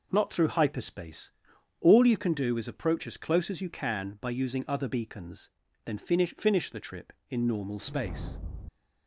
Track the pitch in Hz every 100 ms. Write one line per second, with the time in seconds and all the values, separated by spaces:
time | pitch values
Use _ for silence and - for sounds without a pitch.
0 | _ 196 208 - 160 - 147 135 - -
1 | 85 - - _ _ _ _ _ 165 220
2 | 247 226 180 143 123 117 110 - 165 165
3 | 120 - - 170 170 175 185 - 131 104
4 | 98 104 123 123 131 127 - 143 131 123
5 | 110 104 87 90 - _ _ _ - 107
6 | - 175 175 - 214 196 - 110 - 90
7 | - _ _ 120 120 107 98 104 - 143
8 | 104 - - - - - - _ _ _